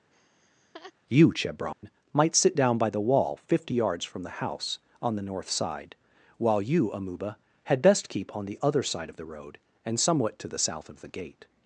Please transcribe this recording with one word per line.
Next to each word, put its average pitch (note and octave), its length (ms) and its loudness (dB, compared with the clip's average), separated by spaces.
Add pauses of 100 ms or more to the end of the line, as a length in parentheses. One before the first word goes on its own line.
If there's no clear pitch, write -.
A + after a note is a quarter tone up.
(1080)
You, C3 240 8
Chebron, - 560 -8 (240)
might D#3 220 2
sit - 220 4
down B2 220 4
by A2 120 2
the G#2 100 -2
wall G#2 380 2
fifty - 360 -2
yards G#2+ 340 0
from - 160 -10
the - 180 -10
house F2 380 -6 (240)
on A#2 140 -2
the G2+ 60 -4
north F#2+ 280 -8
side, D#2+ 460 -6 (420)
while A2 240 2
you, B2 300 2
Amuba, F#2+ 440 -8 (280)
had B2+ 180 2
best G3 260 4
keep - 260 -6
on G#2 120 -6
the G2+ 160 -8
other C#3+ 200 2
side - 280 -6
of - 80 -16
the D#2+ 100 -12
road D2 320 -14 (260)
and A2+ 140 -2
somewhat C#3 400 0
to - 100 -12
the D#2 120 -8
south D#2 280 -4
of D2+ 120 -20
the - 80 -16
gate. E2 380 -12 (200)